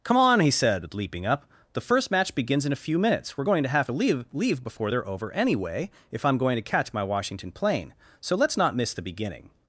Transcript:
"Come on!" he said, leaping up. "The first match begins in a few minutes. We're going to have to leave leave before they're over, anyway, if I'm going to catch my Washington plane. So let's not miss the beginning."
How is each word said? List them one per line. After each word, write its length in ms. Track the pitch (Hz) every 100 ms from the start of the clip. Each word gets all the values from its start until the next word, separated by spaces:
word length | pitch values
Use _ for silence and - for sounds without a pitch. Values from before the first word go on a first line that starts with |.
"Come 140 | - 254
on!" 220 | 254 233
he 100 | 151
said, 460 | - 120 95 82
leaping 320 | 101 98 87 95
up. 180 | 143 _ _ _
"The 140 | 127 -
first 220 | 247 254
match 240 | 190 190
begins 320 | - 123 143
in 60 | 139
a 140 | 139
few 120 | - 165
minutes. 400 | 220 156 - -
We're 60 |
going 220 | 202 180
to 60 | 131
have 200 | 147 123
to 60 |
leave 340 | 127 254 139 120
leave 320 | 139 247 143
before 280 | 120 - 104
they're 180 | 123 98
over, 240 | 95 107
anyway, 580 | - 254 127 87 90 185 _ _
if 140 | -
I'm 120 | 143 131
going 200 | 131 120
to 140 | -
catch 220 | 180 -
my 120 | 107
Washington 480 | 98 101 98 101 95
plane. 400 | - 208 143 71 - _ _
So 160 | -
let's 220 | 185 294 -
not 180 | 175
miss 180 | 117 117
the 80 | -
beginning." 500 | 90 90 107 64 50 _